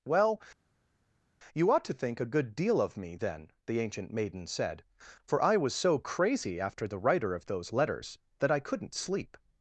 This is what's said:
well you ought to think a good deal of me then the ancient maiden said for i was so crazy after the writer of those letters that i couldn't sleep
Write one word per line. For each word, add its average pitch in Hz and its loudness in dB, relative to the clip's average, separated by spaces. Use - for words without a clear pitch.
well 208 4
you 165 4
ought 277 4
to - -6
think 120 -2
a 123 0
good 120 -2
deal 185 2
of 95 0
me 87 -8
then 85 -6
the 117 0
ancient 107 -6
maiden 98 -4
said 80 -4
for - -2
i 202 4
was 139 0
so 165 2
crazy 170 -2
after 98 -4
the 98 -6
writer 110 2
of 87 -8
those 92 -4
letters 117 -2
that 143 2
i 147 2
couldn't - -6
sleep - -6